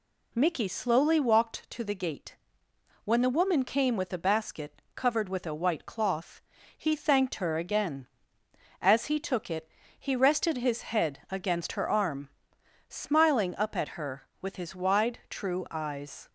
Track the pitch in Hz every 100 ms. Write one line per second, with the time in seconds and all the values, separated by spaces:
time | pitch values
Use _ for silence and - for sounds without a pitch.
0 | _ _ _ 226 311 - 202 - 247 240
1 | 294 320 247 220 233 - - - 202 190
2 | 175 147 - - _ _ _ _ _ _
3 | - 240 254 262 392 311 254 277 262 220
4 | 185 175 180 214 - - 151 _ _ -
5 | 254 220 202 185 165 151 180 170 - -
6 | 214 160 - - _ _ - _ 311 302
7 | - 269 262 - 175 160 175 208 196 139
8 | 127 _ _ _ _ _ _ _ 185 226
9 | - 302 - 233 - 160 - _ _ _
10 | - 262 269 302 330 254 247 226 - 220
11 | 160 139 - 190 185 170 - - - 214
12 | 185 139 143 _ _ _ _ _ _ -
13 | - 302 320 262 180 165 214 196 151 -
14 | 143 135 _ _ 190 - 170 185 185 202
15 | 226 233 _ - 190 180 - 160 156 143
16 | 143 - -